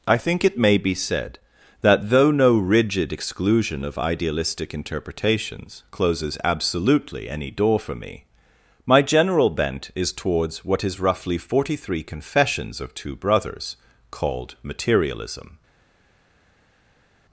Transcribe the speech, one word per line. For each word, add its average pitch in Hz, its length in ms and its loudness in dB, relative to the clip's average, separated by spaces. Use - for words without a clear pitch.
I 117 100 4
think 175 300 -2
it 190 120 2
may 104 200 4
be 92 180 0
said - 440 -6
that 104 280 4
though 135 220 6
no 131 260 6
rigid 98 540 2
exclusion 90 720 0
of 71 160 -6
idealistic 80 760 -2
interpretations - 1160 -6
closes 80 520 -2
absolutely 82 840 0
any 71 220 -8
door 107 300 0
for - 160 -8
me, 50 300 -14
my 131 160 6
general 156 480 2
bent 71 460 -4
is 90 180 -2
towards 82 500 -2
what 95 220 -2
is 92 160 -4
roughly 90 380 0
forty 139 320 0
three 90 320 -4
CONFESSIONS 78 760 -2
OF - 160 -10
TWO 71 200 -8
BROTHERS - 600 0
called 64 520 -4
materialism. 73 960 -2